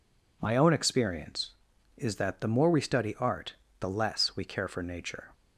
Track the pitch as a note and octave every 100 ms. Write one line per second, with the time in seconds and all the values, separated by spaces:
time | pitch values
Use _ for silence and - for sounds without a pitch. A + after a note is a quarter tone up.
0 | _ _ _ _ G#2+ A#2+ E3 D#3 - C3
1 | G#2+ E2 - - - _ _ _ _ -
2 | B2 G2 G2 - A2+ A#2 E3 D#3+ - C3
3 | G#2+ - B2 F2+ - - _ _ F#2 G2
4 | A2 - - - F#2 - F#2 - F2 F2
5 | - - - _ _